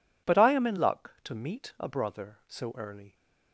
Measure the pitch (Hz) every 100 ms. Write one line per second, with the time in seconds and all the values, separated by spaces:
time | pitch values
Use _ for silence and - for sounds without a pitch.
0 | _ _ - 180 233 277 240 190 123 -
1 | - _ - 117 131 233 - _ - 135
2 | 107 107 101 107 _ - 120 113 107 101
3 | 101 _ _ _ _